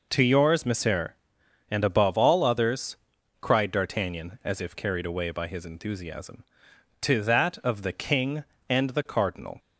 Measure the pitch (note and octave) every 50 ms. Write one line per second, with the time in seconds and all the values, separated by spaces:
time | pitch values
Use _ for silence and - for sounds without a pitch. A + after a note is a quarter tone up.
0 | _ _ - - C3 B2 C3 C#3 C#3+ D3+ E3 D#3 - B2 A#2 - - A2+ G2 F2
1 | D#2+ - _ _ _ _ _ _ _ _ _ _ _ _ G#2+ G#2 G2+ G2+ F2+ A#2
2 | G2+ F#2+ F2+ A2 A#2 C#3 E3+ F#3 D#3+ B2+ A#2+ A#2 A#2 A2+ B2+ C3+ - - - _
3 | _ _ _ _ _ _ _ _ - - B2+ A2 G#2 F#2+ G2 G2+ F#2+ - - A2
4 | G2 F2+ F2 E2 E2 F2 G#2 - _ F2 G2 - F#2 - - - - G#2 F#2 F2
5 | F2 F2 E2+ F2+ F2 E2+ D#2+ E2+ E2+ E2 F#2+ F2 E2 E2+ E2 E2 - G#2 G#2 F#2
6 | F2+ E2 C#2+ C#2+ - - - - - _ _ _ _ _ - _ _ _ _ _
7 | - - C3+ A2 G#2 A2 A#2 B2 D3+ F3 - - - B2 A2 G2+ G2 F#2+ - -
8 | - - D3 C3 B2+ C3+ D3 D3+ C#3+ _ _ _ _ _ B2+ C3 C3+ C3+ C3 D3+
9 | C3 - - A#2 G2+ F#2 - - - - - - _ _ _